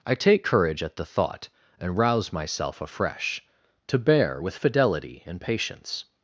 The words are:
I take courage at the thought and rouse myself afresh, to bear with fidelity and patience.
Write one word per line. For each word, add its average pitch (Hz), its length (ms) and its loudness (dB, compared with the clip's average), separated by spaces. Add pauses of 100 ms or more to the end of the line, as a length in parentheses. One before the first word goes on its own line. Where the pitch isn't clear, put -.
I 123 100 2
take 202 280 4
courage 82 400 2
at 80 140 -6
the 78 100 -6
thought - 420 -2 (320)
and 90 180 -2
rouse 117 340 2
myself 76 480 -6
afresh, - 640 -4 (440)
to 135 100 0
bear 113 440 2
with 90 160 -4
fidelity 110 720 0
and 85 160 -10
patience. - 640 -6 (180)